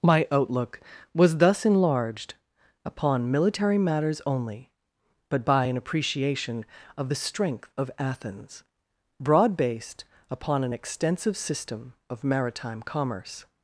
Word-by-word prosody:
My 165 Hz, -2 st, +6 dB
outlook 125 Hz, -3 st, 0 dB, 0.3 s
was 170 Hz, -1 st, +6 dB
thus 185 Hz, +7 st, +5 dB
enlarged; 145 Hz, -, +2 dB, 0.5 s
upon 130 Hz, -5 st, -1 dB
military 205 Hz, +8 st, +2 dB
matters 155 Hz, -5 st, +1 dB
only, 125 Hz, -3 st, -4 dB, 0.6 s
but 135 Hz, -4 st, -1 dB
by 135 Hz, -2 st, +5 dB
an 125 Hz, 0 st, -1 dB
appreciation 135 Hz, -4 st, -2 dB, 0.3 s
of 140 Hz, -1 st, -5 dB
the 145 Hz, -, -1 dB
strength 145 Hz, -, -3 dB
of 135 Hz, -1 st, -3 dB
Athens, 130 Hz, -7 st, -7 dB, 0.6 s
broad 155 Hz, -, +5 dB
based 120 Hz, -7 st, -3 dB, 0.3 s
upon 140 Hz, -3 st, -2 dB
an 125 Hz, -1 st, -2 dB
extensive 165 Hz, -, -2 dB
system 130 Hz, -, -6 dB, 0.2 s
of 125 Hz, -3 st, -10 dB
maritime 120 Hz, -4 st, -2 dB
commerce. 130 Hz, -, -6 dB
140 Hz, 120 wpm, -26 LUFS, 125-160 Hz, 0.6 s, My